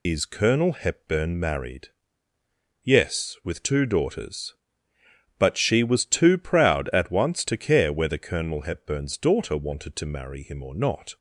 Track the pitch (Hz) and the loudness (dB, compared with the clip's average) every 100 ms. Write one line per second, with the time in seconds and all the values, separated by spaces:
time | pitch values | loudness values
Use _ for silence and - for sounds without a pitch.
0 | 87 80 - - 107 135 180 - 90 - | -2 -2 -6 0 2 2 0 0 -4 -6
1 | - 78 80 87 82 71 62 65 - _ | -4 -2 -2 -2 -2 -4 -6 -14 -18 _
2 | _ _ _ _ _ _ _ _ 123 131 | _ _ _ _ _ _ _ _ 4 4
3 | 73 - - - 95 80 - 139 131 95 | 4 -6 -8 -8 -8 -6 -2 0 2 0
4 | 67 - 53 - - _ _ _ _ _ | 0 -6 -10 -12 -14 _ _ _ _ _
5 | _ _ _ _ 95 - - 113 117 123 | _ _ _ _ 2 2 2 2 4 0
6 | - - 170 185 - 170 120 73 69 92 | 0 4 4 4 2 4 4 4 0 0
7 | 85 92 135 175 - - - 147 78 73 | 2 0 0 -2 -4 -6 2 2 4 0
8 | 80 73 - 87 80 76 78 78 - 73 | 0 -2 -4 -4 -2 -4 -6 -8 -6 -6
9 | 71 - 156 226 - 78 73 73 78 - | -6 -2 0 0 0 -4 -4 -8 -10 -10
10 | 78 71 65 69 69 71 65 76 135 80 | -8 -8 -10 -12 -12 -12 -10 -2 -2 -4
11 | - - | -12 -20